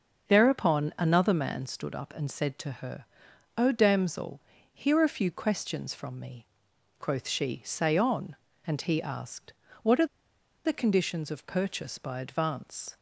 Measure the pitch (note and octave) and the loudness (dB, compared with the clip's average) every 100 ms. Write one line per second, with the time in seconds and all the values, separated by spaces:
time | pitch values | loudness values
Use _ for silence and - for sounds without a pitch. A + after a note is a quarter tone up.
0 | _ _ _ G3+ A#3+ C4+ F#3 D3 D3 - | _ _ _ 6 6 4 2 2 0 0
1 | E3 F3 F#3 E3+ C3 C3+ C3 - - - | 4 6 6 2 0 -4 -6 -8 -6 -6
2 | C3+ - C#3+ - D3 C3+ D3 B2 B2+ C3+ | -10 -6 -6 -2 -4 -4 -10 -8 -10 -10
3 | - _ - _ _ - B3 A#3 G#3 G3 | -14 _ -20 _ _ 0 0 6 4 6
4 | F#3 - - - _ _ _ _ C#4 D#4 | 0 -2 -8 -10 _ _ _ _ 2 4
5 | D#4 - F#3 - G#3+ G3+ - D3+ C3+ - | 2 2 -2 0 -2 -2 -4 -6 -8 -10
6 | C3 B2+ B2+ A#2+ - _ _ _ _ _ | -10 -10 -12 -12 -18 _ _ _ _ _
7 | - C3+ - - C3+ B2+ - - D#3+ D#3 | -4 -2 -4 -4 -4 -4 -6 -2 2 2
8 | B3 E3 - - _ _ - D3 - D#3 | 2 -2 -6 -16 _ _ -6 -4 0 -2
9 | D3+ B2 B2 - - _ _ - A3 B3 | -2 -10 -10 -14 -18 _ _ -4 2 4
10 | E4 _ _ _ _ _ - D4+ A3+ F#3+ | 2 _ _ _ _ _ -4 0 2 2
11 | - E3+ D3+ D3+ - F#3 F#3+ - - - | 0 -6 -6 -8 -4 -4 -2 -6 -10 -10
12 | C#3+ B2+ C3 - D#3+ C3 - - - - | -8 -8 -6 -2 -2 -4 -10 -12 -12 -14